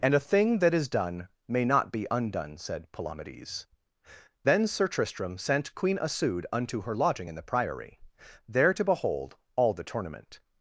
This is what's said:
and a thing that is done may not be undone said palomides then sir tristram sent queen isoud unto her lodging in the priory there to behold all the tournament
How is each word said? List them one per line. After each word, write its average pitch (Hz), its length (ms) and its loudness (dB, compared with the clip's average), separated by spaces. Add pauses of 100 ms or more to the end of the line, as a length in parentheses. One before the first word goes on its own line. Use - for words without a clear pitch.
and 139 120 4
a 143 40 6
thing 214 400 2
that 175 140 6
is 156 160 0
done 87 380 -2 (200)
may 123 160 2
not 127 280 4
be 107 180 -4
undone 95 480 -2
said 82 340 -8
palomides 78 760 -8 (760)
then 190 220 6
sir - 220 0
tristram 98 500 -2
sent 143 380 -2
queen 190 240 0
isoud 113 520 -2
unto 117 300 -4
her 107 140 -6
lodging 120 340 0
in 80 80 -10
the 80 80 -10
priory 78 560 -4 (480)
there 135 260 4
to 190 140 -2
behold 85 520 0 (180)
all 117 180 4
the 85 100 -8
tournament - 560 -8 (220)